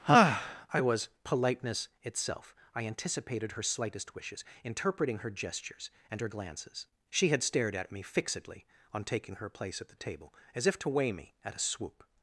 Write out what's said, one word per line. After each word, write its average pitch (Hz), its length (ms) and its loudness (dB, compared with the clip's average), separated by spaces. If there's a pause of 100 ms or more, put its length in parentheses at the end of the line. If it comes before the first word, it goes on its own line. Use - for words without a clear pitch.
I 160 720 6
was 117 280 4 (140)
politeness 127 640 0 (140)
itself, - 520 -6 (180)
I 117 120 -4
anticipated 110 680 -4
her - 100 -6
slightest - 520 -2
wishes, - 280 -10 (200)
interpreting 123 560 0
her 113 100 -4
gestures - 640 -8 (180)
and 110 120 -4
her 113 80 -2
glances. 98 600 -8 (240)
She - 180 4
had 143 140 4
stared 110 320 2
at 92 160 -4
me 98 120 -8
fixedly - 640 -4 (260)
on 104 120 -4
taking 104 320 -4
her 104 120 -8
place - 320 -8
at - 80 -12
the - 80 -20
table, 78 380 -10 (200)
as 120 120 0
if 190 140 4
to - 80 -2
weigh 135 240 2
me - 220 -10 (100)
at 98 100 -6
a - 40 -10
swoop. - 440 -6 (200)